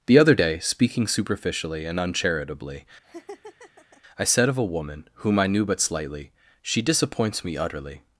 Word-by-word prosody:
The 125 - +9
other 155 0 +9
day, 80 - +1
speaking 120 +6 0
superficially 80 -5 -3
and 85 +2 -5
uncharitably, 70 -5 -4 1.3
I - - -2
said 125 +2 +5
of 130 - -4
a 125 - +1
woman, 80 -5 -8
whom 105 -2 0
I 95 - +4
knew 100 +2 +1
but 100 - -3
slightly, 70 0 -3 0.3
"She 115 - 0
disappoints 115 -7 0
me 85 -3 -7
utterly. 70 0 -8
90 Hz, 155 wpm, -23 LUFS, 80-115 Hz, 1.3 s, The